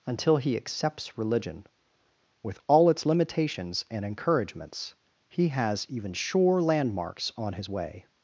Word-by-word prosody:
Until 130 Hz, +6 st, +3 dB
he 135 Hz, -4 st, -1 dB
accepts 155 Hz, 0 st, -4 dB
religion, 115 Hz, +1 st, -3 dB, 0.8 s
with -, -, -8 dB
all 155 Hz, +4 st, +8 dB
its 160 Hz, -, +2 dB
limitations 155 Hz, -, 0 dB
and 110 Hz, -2 st, -5 dB
encouragements, 105 Hz, +1 st, -3 dB, 0.3 s
he 175 Hz, -1 st, +1 dB
has 110 Hz, -7 st, -1 dB
even 110 Hz, -8 st, -7 dB
sure 185 Hz, -, +3 dB
landmarks 125 Hz, -, 0 dB
on 105 Hz, -4 st, -5 dB
his 100 Hz, +2 st, -9 dB
way. 100 Hz, 0 st, -7 dB
125 Hz, 130 wpm, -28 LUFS, 105-155 Hz, 0.8 s, all